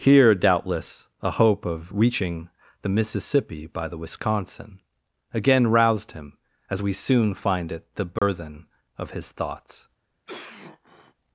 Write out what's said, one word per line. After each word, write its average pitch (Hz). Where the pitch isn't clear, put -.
Here, 135
doubtless, 90
a 95
hope 107
of 85
reaching 95
the -
Mississippi 98
by 82
the 80
Wisconsin, 95
again 127
roused 113
him, 73
as 98
we 101
soon 110
find 90
it 82
the 101
burthen 85
of -
his -
thoughts. -